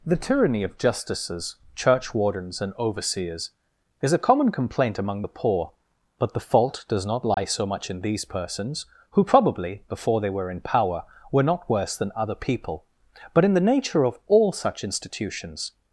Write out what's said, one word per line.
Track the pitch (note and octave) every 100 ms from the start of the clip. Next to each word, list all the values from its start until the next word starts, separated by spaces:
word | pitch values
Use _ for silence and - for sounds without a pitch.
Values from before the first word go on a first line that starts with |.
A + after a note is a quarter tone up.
The | D#3+
tyranny | E3+ - C#4 G3 A2
of | F#2+ -
Justices, | B2 A2 - G2 - F2 - - -
Church | - - B2+ -
wardens, | A2+ G#2 G2 F2+ -
and | G2
Overseers, | F#2+ A2+ G2+ - G2 F2 E2 - _ _ _ _ _
is | C#3
a | E3
common | - C#4 C4
complaint | - A#2+ - B2 G2+
among | G2+ G2+
the | G#2
poor, | - A#2+ F#2+ D#2+ _ _ _ _ _
but | A#2
the | A2+
fault | - A#2+ B2+ - -
does | G#2
not | G2 A#2+
lie | A#2 G2 G2
so | - G2
much | G2 -
in | F2+
these | G#2 G#2+
persons, | - F#2 F2 - G#2+ D3+ - _ _
who | -
probably, | G3 C4 F#3 - F2+ G2+ _
before | G#2 - A2+
they | G#2
were | G2 F#2
in | F2+
power, | - B2 G2 E2+ - - -
were | C#3
not | C#3 F3 -
worse | A2 F#2+ -
than | G2+
other | A2+ A2 G2+
people, | - A#2+ - D#2 _ _ _ - -
but | E3
in | G3
the | F#3 G3
nature | C#4 - E3+
of | B2+ - -
all | G#3+ G3+
such | - G2+ -
institutions. | G#2 - - - G2+ - F2+ D#2 - _ _